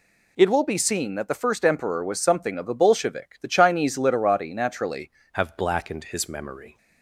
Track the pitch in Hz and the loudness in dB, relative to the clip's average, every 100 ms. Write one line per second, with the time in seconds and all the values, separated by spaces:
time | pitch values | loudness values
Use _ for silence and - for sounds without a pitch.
0 | _ _ _ - 190 262 294 190 - 202 | _ _ _ 2 4 4 2 -2 -2 -2
1 | 113 98 110 147 247 220 165 151 110 85 | -2 -6 -4 -2 -2 2 2 2 -2 -4
2 | 90 101 - 170 113 90 92 123 190 226 | -4 -2 0 0 -2 -6 -8 2 4 4
3 | 117 76 - _ - - 180 170 143 131 | -2 -8 -16 _ -4 4 4 4 -2 2
4 | 131 120 104 101 82 101 123 - 98 69 | 0 2 2 2 -2 -4 -4 -4 -6 -6
5 | 76 _ _ - 90 - 90 85 - 80 | -12 _ _ -4 -4 -2 -2 -2 -4 -12
6 | - 85 - 73 71 67 65 _ _ _ | -10 -10 -8 -10 -12 -14 -18 _ _ _